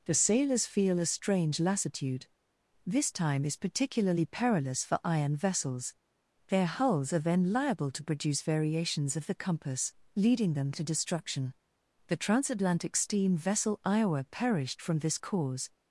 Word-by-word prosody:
The 165 - 0
sailors 240 - +5
feel 190 -3 +1
a 170 - 0
strange 170 -3 +1
lassitude. 150 -8 -1 0.6
This 280 +11 +2
time 145 -5 -1
is 145 -1 -1
particularly 195 -4 0
perilous 155 - 0
for - - 0
iron 150 -3 +1
vessels; 145 -7 -1 0.5
their 190 -1 +3
hulls 165 - +1
are 170 - +2
then 180 +4 +2
liable 235 - 0
to 150 - -7
produce 150 -1 -1
variations 155 -2 0
of 160 -1 -6
the 200 - -3
compass, 150 -8 -3 0.2
leading 215 -5 +3
them 140 -1 -2
to 155 +2 -6
destruction. 155 -5 -2 0.5
The 175 - -1
transatlantic 195 - 0
steam 195 -4 +3
vessel 205 +5 0
Iowa 190 -9 +1
perished 170 - -2
from 165 -4 -1
this 160 0 0
cause. 135 - -3
170 Hz, 145 wpm, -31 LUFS, 145-200 Hz, 0.6 s, sailors